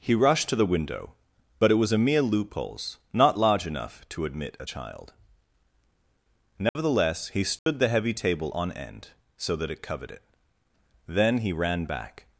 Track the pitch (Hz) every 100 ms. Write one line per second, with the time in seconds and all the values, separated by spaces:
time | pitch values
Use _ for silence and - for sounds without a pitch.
0 | - 113 135 156 - 117 101 85 73 55
1 | 50 _ _ _ _ _ 110 110 107 110
2 | 120 151 127 104 101 - 53 53 - -
3 | _ 113 139 104 110 101 85 71 55 -
4 | - - 76 71 73 - - - 55 50
5 | 50 _ _ _ _ _ _ _ _ _
6 | _ _ _ _ _ - 104 147 160 120
7 | 82 82 - 98 95 - 160 143 120 117
8 | 113 113 98 82 78 85 90 - 64 53
9 | - _ _ _ - 80 78 78 - 76
10 | 64 50 _ _ _ _ _ _ _ _
11 | - 90 110 123 107 82 85 87 78 67
12 | 55 - _